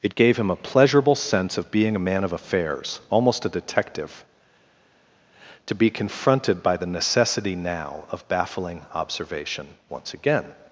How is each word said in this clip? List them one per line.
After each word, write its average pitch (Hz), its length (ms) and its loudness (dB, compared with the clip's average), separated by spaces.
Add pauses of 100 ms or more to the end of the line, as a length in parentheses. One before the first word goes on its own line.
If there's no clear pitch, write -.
It 104 140 -2
gave 120 220 6
him 107 120 0
a 90 60 0
pleasurable 139 600 4
sense 95 420 -2
of 98 120 -6
being 107 260 2
a 92 100 -2
man 95 180 0
of 87 100 -2
affairs, 82 760 -4
almost 120 360 2
a 104 40 0
detective, - 760 -4 (1400)
to 107 80 -4
be 110 140 4
confronted 107 720 0
by 90 160 2
the 90 100 -6
necessity 98 680 0
now 82 560 -8
of - 160 -10
baffling 90 540 -4 (120)
observation 78 720 -8 (220)
once 65 240 -12
again. 143 400 0 (180)